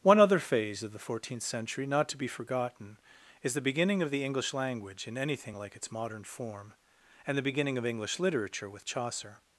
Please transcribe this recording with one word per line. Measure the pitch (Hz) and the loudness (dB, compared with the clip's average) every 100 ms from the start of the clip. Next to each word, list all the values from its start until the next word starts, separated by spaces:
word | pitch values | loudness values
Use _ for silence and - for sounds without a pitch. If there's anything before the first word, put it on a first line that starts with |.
One | 190 208 | 10 10
other | 202 190 | 10 8
phase | - 120 107 98 | 4 2 2 -4
of | 110 | -8
the | 107 | -8
fourteenth | - 113 - 123 | -6 -6 -6 -8
century | - 117 113 - | -4 -4 -4 -6
not | 139 143 151 | 0 2 2
to | 135 | -2
be | 123 | -6
forgotten | - 117 127 123 - 101 107 - - - - | -6 -4 -2 -2 -6 -16 -16 -20 -20 -20 -6
is | 135 | -2
the | 131 | 0
beginning | 135 139 185 196 | 0 2 2 2
of | 156 | 0
the | 139 | 0
English | 135 135 120 | 0 -2 -2
language | 135 131 120 98 95 - | -2 -2 -4 -8 -12 -10
in | |
anything | 120 143 135 - | -4 -2 -4 -6
like | 98 101 - | -10 -12 -12
its | - | -10
modern | 113 113 107 | -6 -6 -8
form, | 98 - 117 101 104 - _ _ _ - - | -12 -10 -8 -10 -14 -20 _ _ _ -12 -2
and | 139 | 0
the | |
beginning | 135 139 139 127 | 0 0 0 0
of | 117 | -2
English | 117 104 - | -4 -4 -2
literature | 185 143 98 - 101 | 0 0 -4 -6 -10
with | 98 - | -12 -8
Chaucer. | 139 120 - 104 110 _ | -6 -4 -6 -12 -18 _